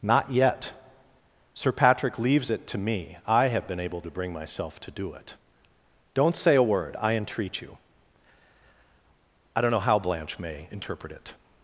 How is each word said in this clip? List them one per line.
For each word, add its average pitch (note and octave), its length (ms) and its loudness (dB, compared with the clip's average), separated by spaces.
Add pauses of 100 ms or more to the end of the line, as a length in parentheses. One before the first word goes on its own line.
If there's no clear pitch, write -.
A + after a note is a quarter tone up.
"Not A#2 300 2
yet. B2+ 400 2 (800)
Sir - 180 0
Patrick B2+ 480 4
leaves B2+ 320 2
it A2 180 -2
to - 100 -6
me. G2 480 -4
I A#2+ 220 4
have A2+ 200 0
been F2+ 120 -4
able F2 220 -6
to E2 100 -10
bring F2+ 220 -6
myself D#2+ 480 -8
to - 100 -14
do F#2+ 220 -8
it. - 220 -18 (760)
Don't D#3 220 2
say D#3 200 4
a C3 80 6
word, F#2+ 380 0
I A2 140 2
entreat G#2 460 -4
you. - 160 -16 (1800)
I A#2 60 2
don't A#2+ 100 2
know A2+ 80 2
how G#2+ 200 4
Blanche E2+ 400 -4
may D#2+ 320 -8
interpret F2 420 -10
it. - 200 -18 (300)